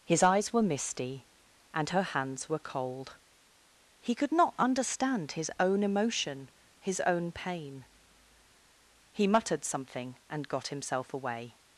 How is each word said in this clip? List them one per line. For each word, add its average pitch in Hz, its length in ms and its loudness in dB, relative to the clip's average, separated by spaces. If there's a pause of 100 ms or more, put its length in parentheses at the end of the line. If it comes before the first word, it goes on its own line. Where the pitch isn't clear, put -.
His 165 200 4
eyes 190 280 6
were 233 100 4
misty, 135 640 -2 (460)
and 151 160 0
her 185 120 2
hands 135 480 -4
were 156 100 -2
cold. 131 580 -8 (840)
He 240 160 -2
could 285 180 -2
not 339 260 4
understand 254 760 0
his 160 260 -6
own 196 240 4
emotion, 202 680 0 (300)
his 190 220 -4
own 175 300 0
pain. 147 540 -10 (1300)
He 202 160 2
muttered 196 380 4
something 127 520 -6 (120)
and 151 200 -4
got 131 200 -4
himself 135 440 -4
away. 120 460 -8 (180)